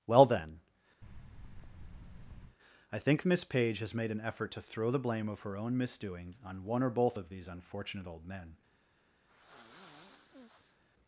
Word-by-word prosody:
"Well, 125 Hz, +5 st, +12 dB
then, 80 Hz, -10 st, -2 dB, 2.3 s
I -, -, -3 dB
think 145 Hz, +6 st, +3 dB
Miss 180 Hz, -1 st, +4 dB
Page 115 Hz, -5 st, +1 dB
has 110 Hz, +1 st, -6 dB
made 115 Hz, -1 st, -1 dB
an 110 Hz, 0 st, -4 dB
effort 110 Hz, -1 st, -5 dB
to -, -, -8 dB
throw 110 Hz, +1 st, -2 dB
the 145 Hz, -, +2 dB
blame 115 Hz, -5 st, -2 dB
of 105 Hz, -, -9 dB
her 100 Hz, -2 st, -8 dB
own 120 Hz, +5 st, -2 dB
misdoing 90 Hz, -8 st, -6 dB
on 95 Hz, 0 st, -12 dB
one 120 Hz, +3 st, +1 dB
or 130 Hz, -, +2 dB
both 120 Hz, -1 st, +2 dB
of 100 Hz, -4 st, -9 dB
these 95 Hz, -2 st, -13 dB
unfortunate 95 Hz, +2 st, -9 dB
old 80 Hz, -1 st, -14 dB
men. 90 Hz, -4 st, -13 dB
110 Hz, 145 wpm, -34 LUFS, 95-120 Hz, 2.3 s, Well